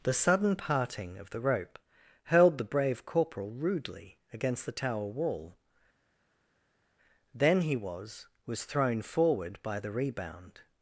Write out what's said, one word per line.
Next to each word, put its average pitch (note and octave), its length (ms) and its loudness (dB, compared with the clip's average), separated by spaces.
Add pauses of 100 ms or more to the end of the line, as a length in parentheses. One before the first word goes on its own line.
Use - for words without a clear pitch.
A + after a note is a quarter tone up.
The B2+ 100 0
sudden G3 420 4
parting A2+ 640 -2
of G2 100 -14
the A2+ 100 -6
rope A#2 380 0 (460)
hurled E3+ 340 6
the B2 60 -4
brave C3+ 420 0
corporal C3 460 0
rudely B2+ 680 -4 (140)
against B2 320 -2
the C3 60 -4
tower A2+ 340 -4
wall, G#2 520 -4 (1800)
then D#3+ 300 4
he D3+ 140 0
was G2 500 -8 (180)
was A2+ 200 -6
thrown B2 360 0
forward G#2+ 600 0
by G#2 180 -4
the G#2 120 -8
rebound. F#2 680 -6 (200)